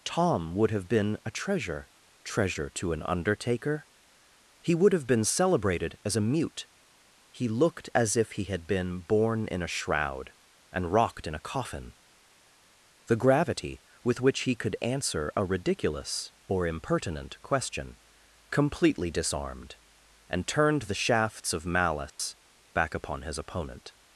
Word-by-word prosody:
Tom 125 - +1
would 110 +1 +4
have 100 -5 -3
been 105 -1 +2
a 110 - -5
treasure 195 +3 -3 0.3
treasure 80 -7 -1
to 85 - -3
an 80 -1 -3
undertaker. 120 - -1 0.7
He 170 - +3
would 200 +4 +7
have 165 -10 +1
been 120 -4 +4
celebrated 105 - +3
as 105 - +1
a 110 - +3
mute; 130 +10 -1 0.6
he 125 - -3
looked 150 +9 +1
as 115 -1 +4
if 115 -1 +2
he 100 - -4
had 90 -3 -5
been 90 -1 -2
born 110 +3 +2
in 90 - -3
a 85 - -3
shroud, 70 -5 -2 0.4
and 90 -3 -2
rocked - - +2
in - - -5
a - - -11
coffin. - - -6 1.1
The 115 - +4
gravity 130 - +3 0.2
with 120 0 +1
which 135 +1 +4
he 130 -1 +1
could - - -3
answer 120 - -1
a 105 - +2
ridiculous 95 -1 -2 0.2
or 95 -3 0
impertinent 80 - -3
question 65 -4 -2 0.5
completely 145 - +2
disarmed 65 -4 -3 0.5
and 90 +2 -3
turned 150 -1 +4
the 100 -2 -4
shafts 110 -3 +2
of - - -4
malice 85 -5 0 0.4
back - - +1
upon - - -7
his - - -6
opponent. - - -9
105 Hz, 145 wpm, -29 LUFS, 85-130 Hz, 1.1 s, would